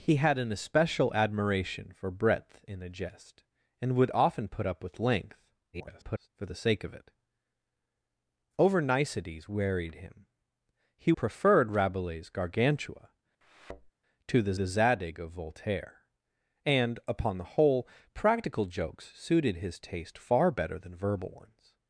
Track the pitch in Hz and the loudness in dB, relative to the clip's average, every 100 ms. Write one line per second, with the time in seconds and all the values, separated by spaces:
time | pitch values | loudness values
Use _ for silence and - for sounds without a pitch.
0 | - 147 156 131 120 101 - 156 165 - | 2 2 4 2 -2 -4 0 2 2 2
1 | 127 107 107 104 104 95 92 - 101 - | 2 4 2 2 2 2 0 -8 -12 -8
2 | 95 92 110 95 - - - 95 90 90 | -8 0 2 2 -2 -20 -14 -12 -12 -8
3 | 90 - - _ _ _ _ _ 127 123 | -10 -10 -20 _ _ _ _ _ 0 4
4 | 127 110 156 - 104 - 98 87 95 - | 4 4 2 0 -8 -4 -4 -4 -10 -2
5 | 120 110 104 - _ _ _ 87 - - | 0 0 -2 -20 _ _ _ -14 -14 -18
6 | - 110 _ _ 92 85 113 107 82 - | -8 -8 _ _ -12 -2 0 0 -4 -12
7 | - _ _ _ _ _ _ _ _ _ | -20 _ _ _ _ _ _ _ _ _
8 | _ _ _ _ _ - 180 190 139 131 | _ _ _ _ _ 2 4 4 2 2
9 | 147 107 85 80 80 104 98 92 82 78 | 0 -4 -8 -12 -6 0 0 0 -2 -10
10 | - - _ _ _ _ _ _ _ _ | -18 -20 _ _ _ _ _ _ _ _
11 | - 165 113 - 196 196 113 104 98 92 | 0 2 0 0 4 4 4 2 0 0
12 | 87 82 76 - 90 113 131 147 - - | -6 -8 -8 -6 -4 2 2 2 -4 -14
13 | - _ _ _ _ - - - - _ | -20 _ _ _ _ -20 -16 -16 -16 _
14 | _ _ - 127 101 95 95 98 113 117 | _ _ 0 0 0 -2 -2 2 2 2
15 | 85 82 82 87 80 - 113 92 - _ | -4 -10 -12 -10 -12 -8 -4 -4 -6 _
16 | _ _ _ _ _ _ 151 135 120 117 | _ _ _ _ _ _ 0 0 0 -4
17 | - 117 110 92 92 - 151 131 - - | -8 -2 -2 -4 -4 4 4 4 -4 -20
18 | _ - 208 233 180 120 98 92 82 - | _ -2 0 0 -2 -4 -4 -4 -6 -8
19 | - - - 170 139 85 92 - - 87 | -20 -18 0 2 2 -2 -8 -10 -10 -10
20 | 82 - - 123 139 117 80 82 90 87 | -10 -18 0 2 4 0 -4 -6 -12 -6
21 | 101 101 92 - - _ _ _ | -4 -2 -6 -12 -20 _ _ _